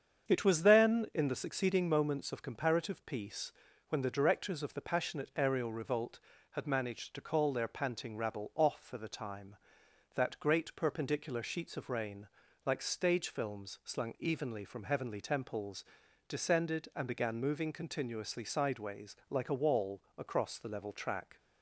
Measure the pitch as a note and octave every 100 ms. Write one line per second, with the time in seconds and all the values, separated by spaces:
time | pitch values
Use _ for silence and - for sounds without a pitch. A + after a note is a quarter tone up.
0 | _ _ - E3+ G3+ D#3+ F#3+ G#3+ A3 A#3
1 | A3 - C#3+ B2+ - - F#3+ F#3 F3+ D3+
2 | D3+ C#3+ - - - A2+ D#3+ E3 - F3
3 | - B2+ G2 - - _ - _ _ D3
4 | B2+ C#3 D3 F#3 - D#3 D3 - - E3+
5 | - D3 C3+ - C3+ C3 A#2 A2+ G#2+ A#2+
6 | A#2 - - - _ - C#3+ C3+ B2 A#2
7 | - - - D#3+ D3+ B2+ A2+ - C#3 A#2+
8 | A#2+ A2 A2+ G#2+ G#2+ - D3+ - - A2+
9 | G#2+ - G#2+ G2+ G2 G#2 _ - _ _
10 | _ - B2+ - D3 E3 - - D#3 -
11 | C#3 D3 - A#2+ A2+ F3 - - - A#2+
12 | G#2+ G2+ G#2 _ _ _ - C3+ - -
13 | F3+ F3 - - A2 G2+ G2 - - -
14 | A2+ - D3 D#3 C3 A2 G2 A#2 F#2+ C#3+
15 | B2 G#2 - C#3+ B2+ A2+ G2+ F#2+ - -
16 | _ _ _ C#3 - E3+ E3 D#3+ - -
17 | B2+ B2 A#2+ A#2 C3+ D3 D#3 - E3 -
18 | B2+ A2+ G#2 - G#2+ D#3 C#3+ A#2+ G#2 G2+
19 | G#2 - _ C#3 B2+ C3+ D3+ B2 G2 G2
20 | _ - - C#3+ A2 - A2+ G#2 G#2 -
21 | - G2 - - _ _